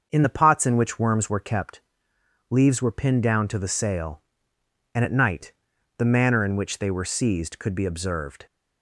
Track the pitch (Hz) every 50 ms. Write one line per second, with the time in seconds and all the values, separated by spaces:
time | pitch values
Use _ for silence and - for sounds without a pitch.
0 | _ _ - 151 151 127 _ - 160 156 151 - - 131 120 117 117 - - -
1 | 113 113 110 110 104 - 107 101 _ - 117 101 87 - - - _ _ _ _
2 | _ _ _ _ _ _ _ _ _ _ 127 131 135 139 131 117 127 117 - -
3 | - 135 131 123 107 117 110 107 107 98 - 101 95 92 - - 117 104 98 87
4 | 80 78 78 - _ _ _ _ _ _ _ _ _ _ _ _ _ _ _ 120
5 | 120 - 107 131 131 107 85 - - - _ _ _ _ _ _ _ _ _ -
6 | 117 117 120 120 127 127 123 113 101 98 98 101 98 - - - 104 98 92 90
7 | 90 - - - 131 117 98 85 82 - - _ - 110 92 92 98 92 85 82
8 | 87 95 87 82 73 71 - - - _ _ _ _ _ _ _